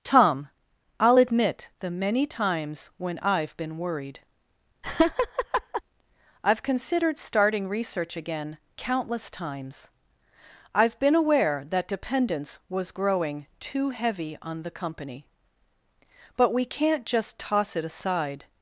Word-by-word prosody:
"Tom, 165 - +6 0.5
I'll 240 +3 +9
admit 235 -4 +4
the 185 -2 -4
many 200 +10 +1
times 165 - -3
when 180 -2 -4
I've 185 -6 0
been 160 -1 -7
worried. 150 -6 -5 2.2
I've 215 +1 +4
considered 290 +5 0
starting 210 -2 +2
research 190 -5 -4
again 155 -2 -6 0.2
countless 235 -2 -2
times. 140 -5 -9 0.8
I've 225 +2 +4
been 280 +4 +5
aware 285 - +4
that 185 +1 -1
dependence 200 - -2
was 185 0 -4
growing 170 -7 -1
too 275 0 -2
heavy 215 - -3
on 160 0 -7
the 175 - -7
Company. 150 -6 -9 1.1
But 245 -1 +5
we 250 +1 +2
can't 300 +1 0
just 230 0 0
toss 205 -2 0
it 165 - -1
aside. 160 -3 -3
190 Hz, 115 wpm, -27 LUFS, 160-235 Hz, 2.2 s, I'll